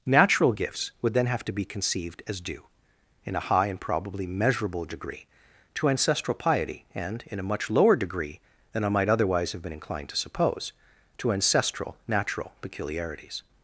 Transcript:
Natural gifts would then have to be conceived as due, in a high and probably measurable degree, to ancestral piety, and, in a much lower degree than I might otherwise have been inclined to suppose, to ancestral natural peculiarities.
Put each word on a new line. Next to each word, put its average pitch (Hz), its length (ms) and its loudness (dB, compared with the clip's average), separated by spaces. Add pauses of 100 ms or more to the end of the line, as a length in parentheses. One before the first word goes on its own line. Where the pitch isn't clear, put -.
Natural 143 480 6
gifts - 400 -4 (100)
would 117 100 2
then 123 140 4
have 123 180 -2
to - 80 -4
be 95 140 -2
conceived 87 600 -4
as 95 140 -4
due, 80 240 -8 (640)
in 95 100 -4
a 82 100 -2
high 98 200 4
and 95 120 -4
probably 95 480 -2
measurable 95 600 0
degree, - 400 -10 (480)
to 147 160 2
ancestral 135 460 0
piety, 90 580 -2
and, 101 340 -6
in 98 100 -6
a 95 120 -4
much - 200 -2
lower 175 280 6
degree 85 420 -4 (320)
than 107 140 -2
I 104 40 2
might 101 200 4
otherwise 92 420 2
have 90 100 -8
been 85 120 -8
inclined 76 360 -8
to - 60 -10
suppose, - 560 -2 (460)
to 117 160 0
ancestral - 640 0 (100)
natural - 540 -2
peculiarities. 82 840 -6 (200)